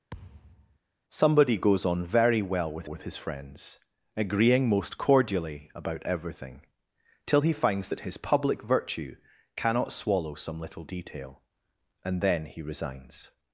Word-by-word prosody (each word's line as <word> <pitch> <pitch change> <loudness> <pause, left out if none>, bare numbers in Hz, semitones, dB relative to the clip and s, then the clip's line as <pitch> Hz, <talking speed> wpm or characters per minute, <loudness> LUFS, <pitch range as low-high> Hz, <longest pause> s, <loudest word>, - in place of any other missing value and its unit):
Somebody 150 -6 +6
goes 100 -1 +2
on 90 0 0
very 115 +3 +3
well 90 -4 -2
with 80 +1 -9
with - - -10
his - - -5
friends, 70 0 -5 0.4
agreeing 110 +5 +3
most 100 -4 0
cordially 90 - +1
about - - -7
everything, 80 -7 -7 0.6
till 145 -1 +4
he 165 +2 +3
finds 100 - +1
that - - -5
his - - -1
public - - 0
virtue - - -2 0.4
cannot 115 +2 0
swallow 90 -8 +3
some 80 +2 +1
little 80 0 -11
detail, 70 -7 -11 0.6
and 95 0 -3
then 85 -5 +1
he 80 - -12
resigns. 75 -3 -5
90 Hz, 135 wpm, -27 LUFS, 80-115 Hz, 0.6 s, Somebody